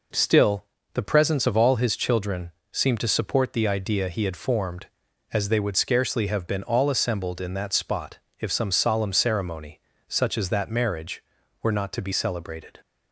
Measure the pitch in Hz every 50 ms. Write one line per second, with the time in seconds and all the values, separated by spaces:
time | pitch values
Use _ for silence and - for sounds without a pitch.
0 | _ _ - - - - - 151 123 104 104 101 _ _ _ _ _ _ _ -
1 | 107 - - 151 156 143 156 139 - 127 101 110 117 127 131 110 123 117 - -
2 | - - 123 110 98 104 95 90 87 87 _ _ _ _ - - - 139 120 107
3 | - 110 - - 107 - - 135 131 - - 117 110 104 101 101 95 110 107 98
4 | 95 92 87 110 104 95 92 - - - 123 110 98 90 87 90 - - _ _
5 | _ _ _ _ _ _ - 107 101 98 110 107 101 101 98 - - - 123 123
6 | 131 - - 123 107 95 104 98 87 - 101 95 - - 113 123 139 143 131 -
7 | - - 110 101 92 90 90 87 92 90 92 95 101 101 - - - - 104 87
8 | 78 - - - _ _ _ _ - 101 - - 113 101 - - - 120 110 113
9 | 110 101 95 - - 120 110 104 92 87 82 80 78 73 - _ _ _ _ _
10 | _ _ - - 127 113 - 113 98 90 113 101 98 95 110 120 123 110 87 80
11 | 80 80 - - _ _ _ _ _ _ _ _ - 113 107 104 101 98 - -
12 | 95 98 95 - - 104 90 87 82 - 82 82 - - _ - _ _ _ _
13 | _ _